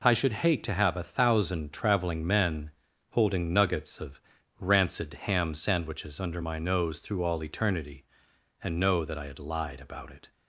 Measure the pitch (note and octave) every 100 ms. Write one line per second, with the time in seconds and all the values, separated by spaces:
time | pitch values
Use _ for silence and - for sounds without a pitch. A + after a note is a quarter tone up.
0 | B2 A#2 C3+ G#2+ E3+ D#3+ - F#2 F#2+ F2+
1 | E2 - B2 A2+ E2+ F2 D2+ - A2 G2+
2 | F2+ E2 E2 G#2 F2+ D#2 D2+ _ _ _
3 | _ - G#2+ F2+ E2+ F#2 G2 D#2+ - -
4 | D2 C#2 _ _ _ _ F#2 G2 F2+ -
5 | D#2+ D2 - F#2+ E2 D#2 - F2+ D#2 C#2
6 | D2+ D2 F#2 E2+ E2 D#2+ E2+ F#2 E2+ D#2
7 | - F#2+ F2 E2 D#2 - A2 F2+ C#2+ C#2
8 | _ _ _ _ _ _ F#2+ E2 F#2+ F2+
9 | D2+ D2 C#2+ C#2 D2 D#2+ D2+ C2+ C#2+ -
10 | E2 C#2+ - _